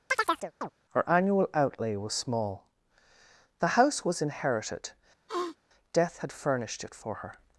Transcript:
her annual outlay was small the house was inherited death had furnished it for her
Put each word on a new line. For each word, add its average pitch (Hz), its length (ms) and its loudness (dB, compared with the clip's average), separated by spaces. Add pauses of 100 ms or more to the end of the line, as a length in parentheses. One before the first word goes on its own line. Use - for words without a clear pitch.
(920)
her 120 140 2
annual 190 460 4
outlay 117 440 0
was 104 180 -4
small 110 500 -4 (960)
the 170 160 2
house 277 300 4
was 170 160 0
inherited 139 720 -2 (1000)
death 170 260 0
had 147 140 -8
furnished 127 500 -2
it - 120 -12
for 107 220 -8
her - 200 -12 (220)